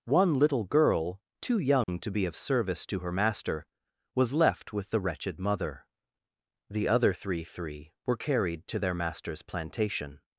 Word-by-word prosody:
One 165 Hz, +7 st, +5 dB
little 140 Hz, -3 st, +4 dB
girl, 95 Hz, -, +3 dB, 0.2 s
too 240 Hz, -3 st, +2 dB
young 130 Hz, -, +2 dB
to -, -, -4 dB
be 100 Hz, -1 st, 0 dB
of 85 Hz, -2 st, -4 dB
service 115 Hz, -10 st, +1 dB
to 95 Hz, -, -2 dB
her 90 Hz, 0 st, -5 dB
master, 100 Hz, -5 st, 0 dB, 0.5 s
was 130 Hz, 0 st, +3 dB
left 160 Hz, -6 st, +3 dB
with 100 Hz, -1 st, -4 dB
the 110 Hz, -, +2 dB
wretched 95 Hz, -1 st, -4 dB
mother. 100 Hz, +1 st, -2 dB, 0.8 s
The 105 Hz, 0 st, -1 dB
other 120 Hz, -3 st, +5 dB
three 90 Hz, -3 st, -4 dB
three 80 Hz, -3 st, -9 dB
were 125 Hz, -, +2 dB
carried 95 Hz, -, -1 dB
to -, -, -2 dB
their 90 Hz, -3 st, 0 dB
master's 85 Hz, -1 st, -3 dB
plantation. 80 Hz, -4 st, -4 dB
100 Hz, 160 wpm, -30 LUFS, 85-125 Hz, 0.8 s, One